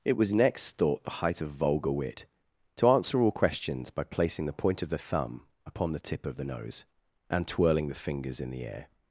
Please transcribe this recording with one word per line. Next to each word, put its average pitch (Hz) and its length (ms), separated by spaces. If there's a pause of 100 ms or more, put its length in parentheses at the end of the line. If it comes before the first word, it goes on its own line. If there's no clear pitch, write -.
It 135 140
was 104 160
next - 460
thought 73 240
the - 180
height 85 200
of 78 80
vulgar 73 420
wit 69 340 (520)
to 117 100
answer 127 340
all 110 100
questions 69 600
by 71 120
placing 80 440
the 73 60
point 92 280
of 80 80
the 78 80
thumb 62 480 (180)
upon - 280
the 76 80
tip - 260
of 65 120
the 69 80
nose, 58 400 (440)
and 90 180
twirling 78 400
the 71 60
fingers 67 460
in 67 100
the 64 140
air. 53 240 (240)